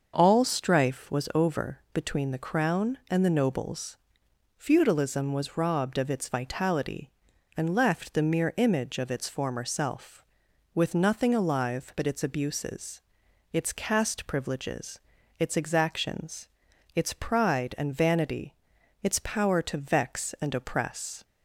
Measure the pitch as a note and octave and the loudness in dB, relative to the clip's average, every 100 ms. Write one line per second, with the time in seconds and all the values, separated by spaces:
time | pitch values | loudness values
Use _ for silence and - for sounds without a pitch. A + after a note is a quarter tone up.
0 | _ - F3 A3+ B3+ - - E3+ B2+ - | _ 4 6 6 4 0 4 4 4 0
1 | - C#3+ - D#3 E3 D3 - C#3 _ - | -4 -4 0 2 2 0 -6 -8 _ -6
2 | - D3+ C#3 C3 - D#3+ D#3 F3 A3+ C4 | -2 -2 -2 -4 -4 0 0 0 -2 -4
3 | _ F#3 F#3 D#3 C3+ C3 A2 - - - | _ 2 4 4 2 0 -6 -8 -12 -16
4 | _ _ _ _ _ _ - D#4 C#4+ D3+ | _ _ _ _ _ _ 2 4 6 4
5 | C#3 C#3 C#3 C#3 C#3 - E3+ D#3+ C3 C3+ | 0 -2 -2 -2 -4 -2 0 0 0 -2
6 | C3+ C3+ - B2 B2+ - F#3+ D#3+ - - | -2 -4 -4 -6 -6 -2 0 0 -2 -8
7 | - _ _ _ _ - D#3+ F#3+ B3+ E3 | -12 _ _ _ _ -4 0 2 2 0
8 | - D#3 D#3 E3 E3 - A#3+ D#3+ B2 - | -2 0 2 2 0 2 2 2 -2 -6
9 | B2+ B2 - - C#3 B2 A#2+ - C#3 - | -4 -6 -6 -4 -4 -4 -6 -2 -2 -4
10 | - - _ _ _ _ _ E3 E3 E3+ | -14 -20 _ _ _ _ _ 0 2 4
11 | F#3+ A3 B3 A#3+ F3 C#3 B2 B2 - - | 2 2 2 2 2 0 0 -4 -6 -4
12 | C#3+ C3+ C#3 D3+ C#3+ - - - - - | -4 -2 -4 -2 -4 -4 -8 -10 -12 -16
13 | _ _ _ _ _ D#3+ - - - A3 | _ _ _ _ _ -4 -4 -8 -2 0
14 | A3 - - C#3+ C3 C3 - A#1+ - - | 0 -4 -4 -4 -4 -6 -6 -10 -12 -18
15 | _ _ _ _ D#3+ E3+ D#3 D#3+ D#3+ - | _ _ _ _ 0 0 2 2 2 -2
16 | - - D#3+ - - _ _ _ _ - | -6 -6 -10 -14 -18 _ _ _ _ -4
17 | - - - A3+ G#3+ C3+ B2 - C#3+ C#3 | -4 -6 -2 2 2 2 -2 -4 -4 2
18 | E3 E3+ D#3 B2 C#3+ _ _ _ _ _ | 2 2 0 -4 -8 _ _ _ _ _
19 | G3 - - A3 G3+ F3+ - D3+ C#3+ D3+ | -2 -2 -4 0 2 2 0 -6 0 0
20 | A#2+ - - - D3 B2+ - - A#2+ - | 0 -6 -10 -4 -4 -4 -2 -4 -4 -8
21 | - - _ _ | -12 -12 _ _